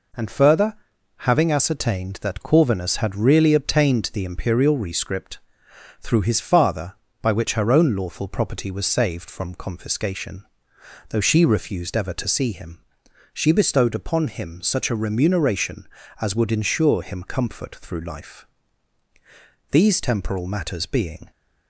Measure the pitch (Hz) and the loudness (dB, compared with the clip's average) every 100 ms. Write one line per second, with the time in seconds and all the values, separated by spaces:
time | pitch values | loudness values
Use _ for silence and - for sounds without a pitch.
0 | _ - 110 - 139 160 214 - _ _ | _ -8 -8 4 4 6 0 -4 _ _
1 | _ _ - 123 165 151 - 151 - 95 | _ _ 0 2 4 2 0 0 -2 -2
2 | 92 98 101 - - 160 139 98 87 - | -6 -6 -6 -6 2 4 4 2 0 -2
3 | 107 98 113 156 160 151 - 156 147 123 | -2 2 4 6 6 4 2 2 4 2
4 | - 104 92 87 120 117 143 147 92 82 | -2 -6 -4 -4 0 2 2 0 -2 -4
5 | - 95 _ - _ _ _ - - - | -2 -6 _ -18 _ _ _ -20 -20 -16
6 | - 113 92 117 - 175 117 82 87 - | 0 2 2 0 4 4 4 0 -10 -12
7 | _ _ 113 107 113 - 107 143 160 98 | _ _ 0 0 0 0 2 4 4 0
8 | 92 - 98 - 110 - 98 95 101 - | -4 -6 -8 -4 -4 -4 -8 -2 0 2
9 | 107 85 - - 90 90 - 87 - - | 0 -4 -10 -10 -10 -8 -10 -10 -4 -4
10 | 104 95 - 87 - _ _ _ - - | -2 -6 -10 -12 -16 _ _ _ -20 -20
11 | - 110 - 160 160 107 - 92 87 113 | -6 -2 2 4 4 2 0 -4 -2 -4
12 | 92 85 - - 127 98 85 85 _ _ | -4 -4 0 0 0 -4 -14 -16 _ _
13 | _ _ _ - 156 175 - 139 120 104 | _ _ _ -2 2 4 4 2 2 0
14 | - 165 151 - 85 85 - 131 - 113 | -4 -2 -2 -4 -10 -4 -2 0 -2 -2
15 | 107 110 156 185 139 98 - - - - | -2 2 2 2 0 0 -6 -10 -18 -20
16 | - - 107 104 107 110 107 - 156 101 | -20 -6 -4 0 0 0 -2 0 2 2
17 | - 92 90 - 120 - - - - 85 | -2 -10 -6 -4 -4 -6 -14 -14 -8 -8
18 | 82 76 - - _ _ _ _ _ _ | -8 -12 -14 -20 _ _ _ _ _ _
19 | _ _ _ - _ _ _ 147 208 190 | _ _ _ -20 _ _ _ 4 4 2
20 | - 107 - 95 90 101 - 87 - 131 | 0 -2 -2 -4 -4 -6 -6 -8 -4 -2
21 | 87 80 - _ _ _ | -4 -8 -20 _ _ _